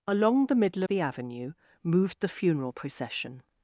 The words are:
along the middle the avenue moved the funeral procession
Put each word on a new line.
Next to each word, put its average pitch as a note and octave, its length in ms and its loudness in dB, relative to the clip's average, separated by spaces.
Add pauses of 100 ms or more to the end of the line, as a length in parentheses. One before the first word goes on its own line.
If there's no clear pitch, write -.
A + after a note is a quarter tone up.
along A3 400 4
the C#4 80 2
middle G3 320 2
the G3 140 0
avenue B2 520 -6 (300)
moved F3+ 380 2
the - 80 -2
funeral C#3+ 440 0
procession B2+ 720 -10 (220)